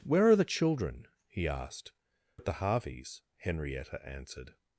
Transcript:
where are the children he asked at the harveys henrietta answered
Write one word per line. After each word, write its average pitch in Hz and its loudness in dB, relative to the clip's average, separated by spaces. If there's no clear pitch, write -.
where 190 6
are 220 10
the 196 4
children 123 0
he 87 -2
asked 67 -6
at - -20
the - -2
harveys 95 -4
henrietta 73 -6
answered 67 -14